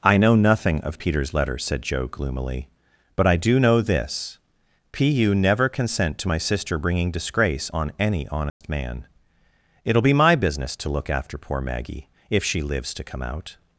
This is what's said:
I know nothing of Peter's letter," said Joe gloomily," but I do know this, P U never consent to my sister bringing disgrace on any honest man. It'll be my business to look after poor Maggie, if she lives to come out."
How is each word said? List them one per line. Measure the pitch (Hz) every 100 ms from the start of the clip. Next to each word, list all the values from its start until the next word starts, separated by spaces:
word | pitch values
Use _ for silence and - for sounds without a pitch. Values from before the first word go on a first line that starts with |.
I | 98 101
know | 110
nothing | 113 107 110 95 76
of | 73
Peter's | - 90 73 67
letter," | 78 67 62
said | - 71
Joe | - 67 64
gloomily," | - 67 65 64 64 65 _ _ _ _ -
but | 92
I |
do | 87 110 127
know | 120 117
this, | 104 80 - - - - _ _ _ _ _
P | - 139
U | 139 107
never | 101 95 104 127
consent | - 117 - 85 78
to | 98
my | 80
sister | - 104 - 80
bringing | 87 87 87
disgrace | 85 - - 107 69 -
on | 80 73 -
any | 104 92 71
honest | 73 73 _ -
man. | 76 62 62 - _ _ _ _ _ _ _
It'll | - 117
be | 131
my | 143 160
business | 165 92 71 64
to | - 73
look | 71 -
after | 69 - -
poor | - 67
Maggie, | 65 60 65 69 - _ _
if | 104
she | - 82
lives | 71 69 62
to | -
come | - 65
out." | 62 73 - - _